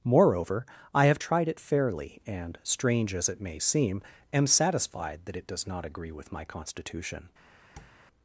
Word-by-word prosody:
Moreover, 120 - +4 0.3
I 140 0 +6
have 145 +1 +5
tried 165 +1 0
it 160 - -5
fairly, 140 -5 -2
and, 85 -6 -9
strange 115 -5 +1
as 90 0 +2
it 95 +2 -9
may 85 -6 -10
seem, 110 - +2 0.3
am 140 0 +3
satisfied 85 - +3
that 95 -2 -10
it 90 - -12
does 90 +2 -4
not 90 -3 -8
agree 80 +1 -11
with 75 - -16
my - - -10
constitution. - - -10
100 Hz, 160 wpm, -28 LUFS, 90-140 Hz, 0.3 s, I